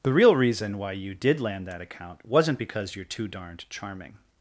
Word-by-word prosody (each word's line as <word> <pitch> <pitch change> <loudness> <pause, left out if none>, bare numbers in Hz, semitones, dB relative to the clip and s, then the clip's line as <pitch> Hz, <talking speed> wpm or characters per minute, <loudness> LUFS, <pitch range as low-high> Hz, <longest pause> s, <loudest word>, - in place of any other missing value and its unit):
The 135 - +1
real 235 - +9
reason 110 -5 0
why 100 -1 -6
you 95 0 -9
did 130 +9 +1
land 95 -4 -6
that 90 -1 -11
account 90 0 -16
wasn't 145 +2 +2
because 110 -4 -7
you're 95 -1 -11
too 110 +5 -7
darned 90 -3 -14
charming." 95 -3 -12
100 Hz, 205 wpm, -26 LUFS, 95-120 Hz, -, real